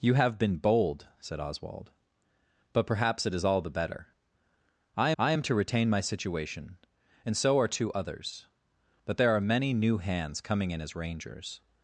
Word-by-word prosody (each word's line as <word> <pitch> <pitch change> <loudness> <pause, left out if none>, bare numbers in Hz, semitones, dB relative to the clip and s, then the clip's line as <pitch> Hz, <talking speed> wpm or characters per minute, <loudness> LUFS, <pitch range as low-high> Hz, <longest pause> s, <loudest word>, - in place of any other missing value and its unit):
"You 125 +1 +5
have 125 -6 +4
been 100 -6 +2
bold," 105 -6 +2
said - - -9
Oswald; - - -9 0.8
"but 115 - +2
perhaps 115 0 +1
it - - -2
is 90 - -2
all 95 -1 +4
the 85 - -8
better. 80 +1 -5 0.9
I 155 - +4
I 155 - +4
am 155 -1 +2
to 135 - 0
retain 115 +2 +2
my 100 -2 +3
situation, 85 -2 -5 0.5
and 110 -2 -1
so 135 +4 +4
are - - +5
two - - -2
others; - - -7 0.6
but - - -3
there 120 -3 +5
are 105 - +3
many 120 +7 +2
new 115 -1 +3
hands 90 -6 -4
coming 100 -4 -1
in 80 -1 -5
as 75 - -9
rangers. 85 -1 -9
105 Hz, 175 wpm, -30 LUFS, 85-115 Hz, 0.9 s, You